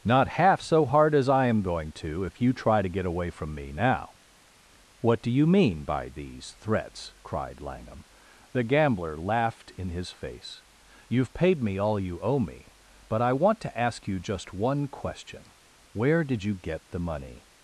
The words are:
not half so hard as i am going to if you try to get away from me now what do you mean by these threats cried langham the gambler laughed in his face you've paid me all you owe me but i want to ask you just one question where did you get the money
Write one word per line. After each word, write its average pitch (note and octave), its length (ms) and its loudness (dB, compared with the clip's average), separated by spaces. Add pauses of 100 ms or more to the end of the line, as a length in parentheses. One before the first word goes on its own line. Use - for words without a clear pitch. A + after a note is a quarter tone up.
not B2 260 6
half F3 320 4
so D#3+ 260 4
hard D3+ 280 6
as C3+ 140 4
i C3 200 4
am A2 140 4
going E2 320 -2
to E2 300 -6
if E2+ 160 -8
you B2+ 140 4
try A2 280 2
to F#2+ 60 -2
get F2+ 160 -2
away F2 260 -2
from D#2 240 -8
me C#2+ 200 -10
now G#2 400 0 (880)
what A#2 200 2
do B2 80 -2
you C#3 160 4
mean D3 380 4
by C#2 240 -4
these B1+ 460 -14
threats - 680 -6
cried C2 380 -10
langham C2+ 460 -14 (480)
the B2 100 0
gambler A2 560 2
laughed A2+ 520 -2
in F#2 180 -8
his F2 200 -6
face - 540 -14 (460)
you've A#2+ 240 0
paid F3 280 2
me G2 160 0
all G#2 220 0
you F2+ 220 -4
owe B2+ 180 0
me C#2+ 320 -6 (380)
but A2 100 0
i B2 140 2
want F#3 260 2
to C3 200 -8
ask A#2 280 -2
you F#2+ 120 -2
just F#2 340 -8
one C3 340 -2
question - 560 -12 (480)
where D3+ 320 0
did B2 200 -2
you G#2 120 -2
get E2 240 -8 (120)
the F2+ 80 -6
money C#2 440 -8 (200)